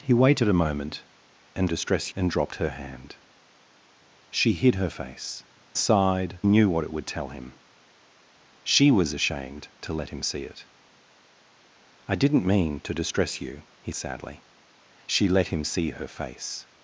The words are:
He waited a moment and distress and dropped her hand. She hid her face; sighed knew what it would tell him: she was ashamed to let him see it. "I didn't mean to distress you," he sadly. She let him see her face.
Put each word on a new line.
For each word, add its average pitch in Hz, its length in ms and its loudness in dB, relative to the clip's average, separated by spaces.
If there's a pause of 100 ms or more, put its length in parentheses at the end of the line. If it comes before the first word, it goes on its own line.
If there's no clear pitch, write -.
He 127 100 2
waited 123 360 6
a 101 40 4
moment 76 500 0 (520)
and 92 140 0
distress 85 500 -4
and 92 140 0
dropped 78 260 -2
her 80 140 -2
hand. 67 480 -12 (1120)
She - 240 0
hid 107 220 4
her 92 140 0
face; - 540 -12 (320)
sighed 92 680 2
knew 101 260 6
what 82 140 0
it 78 80 -8
would 78 160 -6
tell 69 220 -8
him: 65 240 -14 (1080)
she 143 280 6
was 85 220 4
ashamed 69 560 -6 (120)
to - 120 -8
let 78 160 -4
him 73 120 -8
see 69 220 -6
it. - 220 -14 (1400)
"I 101 80 2
didn't 131 300 2
mean 85 360 2
to 85 120 -6
distress - 480 -2
you," 69 220 -10 (160)
he - 140 -10
sadly. 67 500 -10 (600)
She - 220 0
let 92 200 4
him 80 160 -2
see 82 260 -2
her 67 180 -10
face. - 580 -12 (180)